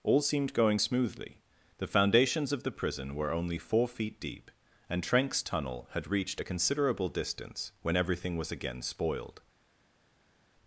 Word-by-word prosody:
All 145 - +5
seemed 145 -1 +1
going 110 -2 +4
smoothly. 125 +3 0 0.4
The - - -3
foundations 125 +8 +5
of 140 - -2
the - - -2
prison 70 +1 -4
were 75 0 -1
only 85 0 -2
four 110 +8 +2
feet 110 -3 -6
deep, - - -9 0.4
and 90 0 -2
Trenck's 130 +6 +3
tunnel 65 -3 -4
had - - -4
reached 100 -1 -1
a - - -2
considerable 115 +2 +2
distance 75 - -5
when 85 +1 0
everything 90 -1 0
was 80 -1 -4
again 60 -2 -6
spoiled. - - -3
100 Hz, 150 wpm, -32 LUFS, 85-125 Hz, 0.4 s, All